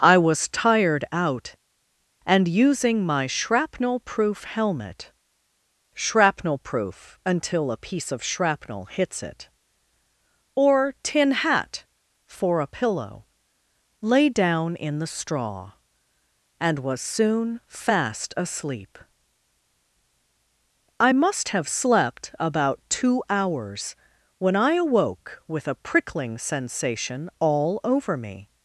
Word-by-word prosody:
I 180 - +11
was 160 -3 +3
tired 205 -10 +3
out, 150 -8 -2 0.7
and 190 0 +5
using 235 +1 +3
my 140 -4 0
shrapnel 245 - 0
proof 215 -3 -2
helmet, 180 - -4 0.8
(shrapnel 195 -8 +3
proof 100 -6 -7
until 170 -6 -1
a 110 - -5
piece 160 +4 -7
of 130 - -6
shrapnel 150 - -2
hits 185 - -4
it), - - -13 1.1
or 275 0 +4
tin 285 -2 +3
hat, 315 +4 +1 0.4
for 175 -4 -1
a 145 - -4
pillow, 135 - -4 0.8
lay 255 +7 +5
down 170 - +1
in 150 -3 -5
the 160 +1 -5
straw, 105 - -6 0.9
and 165 -3 +1
was 130 -1 -4
soon 225 - 0
fast 170 - -1
asleep. 145 - -6 2.0
I 240 +3 +6
must 315 +10 +3
have - - -1
slept 240 -5 +1
about 155 -4 0
two 250 0 +2
hours, 150 - -2 0.4
when 185 0 +1
I 270 +10 +4
awoke 295 - 0
with 155 -3 -6
a 140 - -2
prickling 130 - -1
sensation 125 +3 -4
all 155 +5 +1
over 240 - 0
me. 100 -3 -13
175 Hz, 110 wpm, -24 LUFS, 140-230 Hz, 2.0 s, I